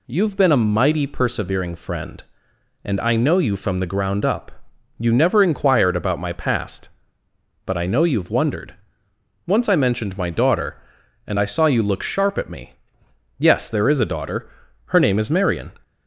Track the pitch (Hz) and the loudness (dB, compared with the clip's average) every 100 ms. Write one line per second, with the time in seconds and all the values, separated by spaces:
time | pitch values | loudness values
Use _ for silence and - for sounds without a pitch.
0 | - 139 214 196 185 135 107 104 131 156 | -4 -2 -2 2 4 4 4 4 2 2
1 | 139 - 123 - 92 95 90 87 - 85 | -2 0 -2 0 -2 -2 -2 -6 -6 -6
2 | 78 - - _ _ _ _ _ - 101 | -6 -12 -20 _ _ _ _ _ -4 -2
3 | 117 117 127 185 135 98 107 92 90 95 | 0 2 2 2 2 -2 -2 -2 -2 -2
4 | 98 101 139 90 - - - - _ - | -2 -2 -2 -4 -8 -16 -18 -20 _ -4
5 | 117 117 170 214 190 147 143 127 92 90 | 0 4 4 4 2 2 2 4 2 2
6 | 92 80 87 87 135 101 - - - _ | -2 -2 -4 -4 -4 -4 -4 -12 -14 _
7 | _ _ _ _ _ _ - 87 87 117 | _ _ _ _ _ _ -6 -4 0 0
8 | 170 120 87 113 151 90 80 - _ _ | 0 0 -2 -2 -2 -4 -12 -20 _ _
9 | _ _ _ _ - 214 240 175 127 120 | _ _ _ _ -2 0 2 2 2 0
10 | 104 92 90 82 131 95 71 - - _ | -4 -4 -4 0 2 0 -4 -12 -20 _
11 | _ _ - 101 101 - 156 120 104 95 | _ _ -4 -2 -2 2 2 2 0 -2
12 | - - 196 - - 78 64 _ _ _ | -2 -2 0 -2 -8 -12 -14 _ _ _
13 | _ _ _ _ 156 - - 107 113 147 | _ _ _ _ 2 2 0 0 2 2
14 | 92 80 69 104 - - - _ - 180 | 0 -2 -4 -6 -8 -20 -20 _ 0 2
15 | 131 98 107 170 180 80 67 - _ _ | 4 2 0 0 0 -2 -8 -18 _ _